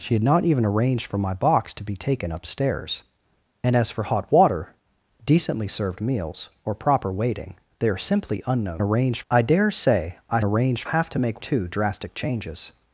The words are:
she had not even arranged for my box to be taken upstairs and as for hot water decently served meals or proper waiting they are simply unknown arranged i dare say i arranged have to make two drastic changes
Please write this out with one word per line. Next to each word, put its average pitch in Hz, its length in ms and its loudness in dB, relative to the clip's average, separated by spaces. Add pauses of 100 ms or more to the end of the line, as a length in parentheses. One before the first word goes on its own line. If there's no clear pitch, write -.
she - 140 0
had 107 80 2
not 147 220 4
even 139 200 4
arranged 113 400 2
for - 140 -4
my 95 160 -2
box 135 400 0
to - 80 -10
be 101 120 -6
taken 90 360 -2
upstairs - 720 -4 (600)
and 123 120 2
as 117 160 2
for - 100 -6
hot 107 300 -2
water 143 420 4 (540)
decently 123 400 2
served 95 340 -4
meals 107 480 -4 (160)
or 110 80 -2
proper 135 380 0
waiting 107 420 -4 (240)
they 113 100 0
are 101 120 0
simply - 480 0
unknown 104 340 -2
arranged 117 400 2 (100)
i 120 100 6
dare 180 300 2
say 90 460 0 (120)
i 117 140 2
arranged 113 420 2
have 165 240 -2
to - 100 -4
make 117 240 -2
two 104 300 -2
drastic 98 480 -4
changes 117 560 -6 (220)